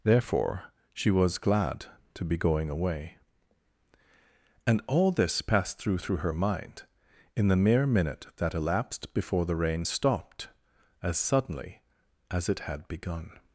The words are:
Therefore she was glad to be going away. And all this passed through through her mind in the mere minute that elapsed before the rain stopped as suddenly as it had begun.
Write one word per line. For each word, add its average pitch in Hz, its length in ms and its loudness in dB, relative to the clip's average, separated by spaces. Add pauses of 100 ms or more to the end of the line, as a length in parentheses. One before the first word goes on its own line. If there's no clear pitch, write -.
Therefore 95 680 2 (220)
she - 180 2
was 92 260 4
glad 101 480 0 (300)
to 90 100 -6
be 82 120 0
going 80 320 0
away. 80 480 -4 (1500)
And 113 220 4
all 185 240 2
this 104 300 0
passed - 360 0
through 95 220 -2
through 85 260 -4
her 85 100 -2
mind 92 500 -4 (520)
in 104 120 2
the 95 100 4
mere 113 300 4
minute 90 400 0 (100)
that 82 180 -2
elapsed 85 580 -4
before 92 320 0
the 85 100 -2
rain 82 320 -2
stopped - 640 -2 (540)
as 87 160 -2
suddenly 95 640 -4 (480)
as 87 180 -2
it 98 120 0
had 76 280 -8
begun. 85 500 -8 (160)